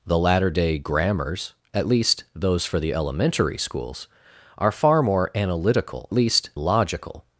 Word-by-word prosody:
The 85 - +1
latter 90 +2 +3
day 80 -2 0
grammars, 80 +7 -2 0.2
at - - -1
least 120 -1 +3
those 90 -3 0
for 90 - -2
the 80 +1 -2
elementary 75 -4 -1
schools, - - -6 0.5
are 105 +2 +2
far 155 +7 +4
more 95 -6 +1
analytical 90 -5 -1
least 120 -1 +3
logical. - - -2
90 Hz, 140 wpm, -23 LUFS, 85-105 Hz, 0.5 s, far